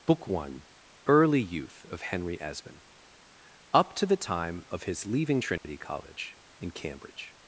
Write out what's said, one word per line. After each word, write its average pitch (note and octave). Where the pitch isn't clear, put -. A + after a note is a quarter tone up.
BOOK D#3+
one C#2+
EARLY D3
YOUTH E2
OF F2
HENRY F2
ESMOND, -
UP E3
TO -
THE F#3+
TIME E2+
OF F2+
HIS F#2
LEAVING C3+
TRINITY D2+
COLLEGE, -
IN F2+
CAMBRIDGE. -